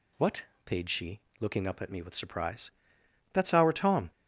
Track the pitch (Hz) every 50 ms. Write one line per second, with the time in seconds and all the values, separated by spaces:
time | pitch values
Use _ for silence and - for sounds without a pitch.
0 | _ _ _ _ 147 208 - - - _ _ _ _ - - 90 87 90 - -
1 | 87 85 95 - _ _ _ _ 113 104 - 107 95 95 92 - 104 92 98 90
2 | 82 90 - - - 90 - 85 82 85 - - - - _ _ _ _ _ _
3 | _ _ _ _ _ _ - 190 185 - - 170 165 160 160 - - 196 196 147
4 | 90 80 _ _ _